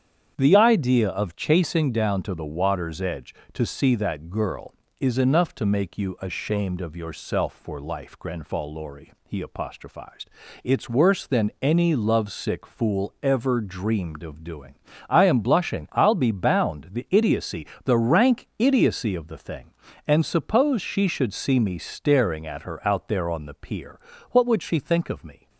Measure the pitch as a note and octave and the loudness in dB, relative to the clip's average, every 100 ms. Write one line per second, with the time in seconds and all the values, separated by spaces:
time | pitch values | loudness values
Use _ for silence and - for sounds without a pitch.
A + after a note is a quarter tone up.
0 | _ _ _ - C3+ G3 A#3 G#3+ B2 B2+ | _ _ _ 0 6 8 6 4 4 4
1 | G#2 F#2 G2+ - - E3+ F3 E3 D3 A2+ | 4 0 -4 -4 2 2 2 0 0 0
2 | G#2+ G2 F2+ E2+ D2+ D#2 G2 G2 E2 D#2+ | 0 0 -2 -6 -6 0 0 0 -2 -4
3 | F#2 D2 B1 - - - A#2+ - C3+ A#2 | -4 -4 -10 -20 -16 -4 -4 2 2 2
4 | G2+ D#2 E2 G2+ G#2 C2 G1+ _ _ _ | 0 -4 -6 -2 -2 -4 -10 _ _ _
5 | C3 A#2+ B2+ D#3 F3 - G#2 G2+ G2 - | -2 2 2 2 0 -2 0 0 -2 -4
6 | G2 - F#2 - - G#2 F#2+ F2+ E2+ E2 | -4 -4 -8 -8 -4 -2 -2 -4 -6 -8
7 | E2 D#2 - G2+ D#2+ - - D2 D2 D#2 | -10 -10 -4 -2 -2 -6 -12 -10 -8 -8
8 | C#2 - F2 E2 D2+ F2 D2+ D#2 D2+ C#2 | -10 -12 -8 -8 -6 -6 -6 -8 -10 -12
9 | - _ _ G2 D#2+ - C#2+ - - - | -20 _ _ -8 -6 -8 -10 -10 -16 -14
10 | - - - - - - - C3 - A#2+ | -16 -18 -20 -20 -20 -10 -2 -2 0 2
11 | F3+ G3 - B2 G#2 - C#3 E3+ E3+ C#3+ | 4 2 0 0 0 0 0 2 2 2
12 | G#2+ A2+ G#2 - - F2 - _ A2 G2 | 2 2 0 -6 -4 -4 -6 _ 0 0
13 | G2+ _ C#3 C3 C3 A#2+ G2+ F2+ G#2 A2 | -4 _ 0 0 0 -2 -2 -4 -2 -2
14 | E2+ D#2 E2 D2+ E2 D#2 C2+ - _ - | -2 -8 -10 -10 -12 -12 -14 -20 _ -20
15 | - C#3+ F#3+ C3 G2+ E3 E3+ F2 - - | 2 4 6 4 4 2 0 -6 -4 2
16 | E3 G#3 B2 G2 A#2 F#3+ C3+ D2+ F2 G#2 | 2 4 0 2 0 2 0 -4 -8 -10
17 | - G3+ G#3+ B2 - - - - - A#2 | 0 2 2 0 -2 -10 -10 -8 2 2
18 | A#2 E3 B3+ A#3 - _ B3 C4 C#3 - | 4 4 4 2 -4 _ 2 4 2 2
19 | A2 F2+ D#2 D#2+ - D2+ D2+ _ - - | -4 -4 -6 -14 -10 -12 -12 _ -20 -12
20 | - D3+ D#3 E3+ - A3+ D4 B3 - - | 0 0 2 -2 0 2 2 0 -2 -2
21 | G3 - A#2+ - - C3 G#2 F2 - - | -2 0 -4 -2 0 2 2 -2 -10 -6
22 | - C#3+ G#2 D#2 D#2 D2 - E2 G2+ G2 | 2 2 2 -2 -6 -8 -8 -4 0 0
23 | - G2+ E2+ E2 D2 C#2+ - F#2+ C#2 - | -2 -2 -2 -4 -6 -14 -8 -8 -8 -18
24 | - - - B3 A#3+ A3 - D#3+ - E3+ | -20 -20 0 2 2 0 0 -4 0 -2
25 | - D#2+ D#2 - _ | 0 -8 -10 -20 _